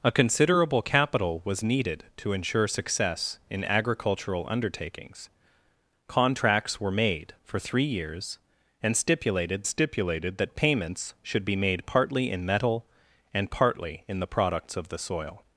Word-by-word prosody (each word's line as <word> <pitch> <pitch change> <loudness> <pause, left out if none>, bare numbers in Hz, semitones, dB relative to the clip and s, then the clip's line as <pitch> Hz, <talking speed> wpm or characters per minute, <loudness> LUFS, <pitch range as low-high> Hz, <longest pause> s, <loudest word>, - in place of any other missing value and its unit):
A 120 - +5
considerable 150 +3 +5
capital 105 - +2
was 100 +1 -3
needed 115 -7 -1
to 105 - -3
ensure 100 +3 +1
success - - -1
in 95 0 -4
agricultural 100 -4 0
undertakings: 110 -2 -5 0.8
contracts 125 -6 +3
were 100 -3 -2
made 100 -5 0
for - - -5
three 125 +2 +1
years, 90 - -5 0.4
and 110 +1 +1
stipulated 100 - +1
stipulated 90 - -1
that - - -1
payments 120 - +1
should 105 -3 -2
be 100 0 0
made 95 -2 +1
partly 130 0 +2
in 90 -1 -4
metal 115 +3 +1 0.5
and 100 -1 0
partly - - 0
in 95 - -5
the 90 - -3
products - - -1
of - - -7
the - - -7
soil. - - -7
105 Hz, 140 wpm, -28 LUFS, 95-125 Hz, 0.8 s, A